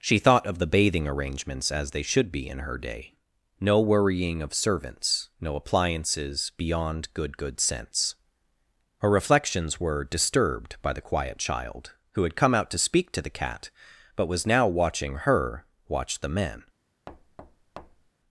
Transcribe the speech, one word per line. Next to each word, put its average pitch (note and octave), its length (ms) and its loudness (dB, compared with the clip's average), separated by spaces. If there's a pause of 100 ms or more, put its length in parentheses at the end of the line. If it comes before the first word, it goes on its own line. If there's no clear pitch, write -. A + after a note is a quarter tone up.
She A2 140 4
thought B2 300 6
of F2+ 100 -4
the F2 100 0
bathing F2+ 400 4
arrangements C#2 640 -4
as D2 200 -4
they D2 100 -4
should G#2+ 300 2
be C2 180 -6
in C2 100 -8
her C2 180 -8
day A#1 360 -10 (500)
no G#2 160 6
worrying F#2+ 640 2
of D2 140 -6
servants, - 760 -2 (100)
no D#2 160 -4
appliances, D#2+ 1000 0
beyond D#2+ 560 -2
good D2 240 -4
good C#2 220 -6
sense. - 560 -2 (840)
Her G#2+ 80 4
reflections G2 680 2
were D2+ 240 0
disturbed D2+ 800 0
by C#2+ 120 -2
the C2+ 140 -10
quiet C2 300 -4
child, B1 560 -6 (200)
who G2+ 100 0
had E2 120 -2
come C3 200 4
out G#2+ 160 0
to F2 80 -2
speak - 320 2
to - 100 -4
the - 80 -8
cat, - 400 -6 (460)
but F#2+ 120 0
was F2 200 -2
now A#2+ 200 4
watching E2 500 0
her C#2+ 500 0 (200)
watch - 340 -4
the C#2+ 80 -6
men. D2+ 340 -4 (1700)